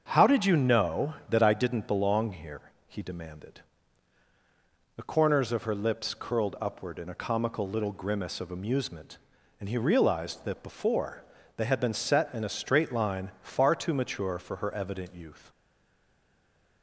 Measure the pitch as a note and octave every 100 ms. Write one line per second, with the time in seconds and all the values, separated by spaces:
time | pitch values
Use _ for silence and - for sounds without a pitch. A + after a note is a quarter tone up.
0 | - D3+ G#3+ C4+ F#3+ D#3+ B2+ A#2 F2 E2+
1 | C#3+ - - G#2 G#2+ G#2+ B2 A#2 G2+ G2+
2 | G2 G#2 A2+ F2 D#2+ C#2+ - _ _ -
3 | F2+ F2 D#2+ D2+ D#2 - _ _ _ _
4 | _ _ _ _ _ _ _ _ _ -
5 | - D#3+ D#3 D3 A2+ A#2 A2+ G#2 A2 G#2+
6 | - - - A#2+ G#2 - G#2 - F#2 E2
7 | E2+ - - A2+ A#2 A2+ F#2+ A2 G#2 G2+
8 | F#2+ G#2 F2+ - F2 F2+ G2+ C3+ - D#2+
9 | - - _ _ _ _ G2+ A#2 B2 B3+
10 | D3 E2 F2 - G#2+ F#2 - - G#3+ A3
11 | D2+ - - - - - A2+ B2+ A#2+ G#2+
12 | - C#3+ D#3+ A#2 G#2+ - - C#3 D#3+ B2
13 | G#2+ F#2+ F#2+ - - - C3+ D#3+ - C#3
14 | B2 - F#2+ F2 - F#2+ G2+ G2+ F#2 F#2
15 | F2+ F2 D#2+ - - _ _ _ _ _
16 | _ _ _ _ _ _ _ _